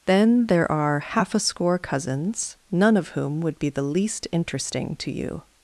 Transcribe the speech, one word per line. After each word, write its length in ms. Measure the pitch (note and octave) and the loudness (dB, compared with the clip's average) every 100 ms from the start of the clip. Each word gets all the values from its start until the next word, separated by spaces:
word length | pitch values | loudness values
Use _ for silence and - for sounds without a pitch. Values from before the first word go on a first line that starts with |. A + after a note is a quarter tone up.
Then 420 | - F#3+ A3 A#3+ A3+ | 4 4 6 4 4
there 240 | F3 - | 4 4
are 280 | D#3 D3 D3 | 2 0 0
half 360 | - A3+ G3+ | -2 -2 0
a 60 | G#3+ | -2
score 380 | - - F3 F3+ | -2 -2 0 0
cousins, 760 | - C#3+ C3+ C3+ F3 A#3 - - _ | -2 -4 -2 -4 -4 -4 -10 -12 _
none 240 | E3+ G#3+ G#3+ | 2 4 4
of 140 | - | 2
whom 320 | D3 C#3 D3+ | -4 -4 -2
would 180 | E3 - | -4 -2
be 100 | D3 | -4
the 120 | C#3 | -2
least 460 | C#3 D#3+ G#3+ - - | -2 0 -2 -4 -4
interesting 640 | E3+ E3+ C3+ - B2+ B2 - | -2 -2 -6 -6 -6 -6 -6
to 160 | - | -8
you.' 300 | - C3+ - _ _ | -6 -6 -8 _ _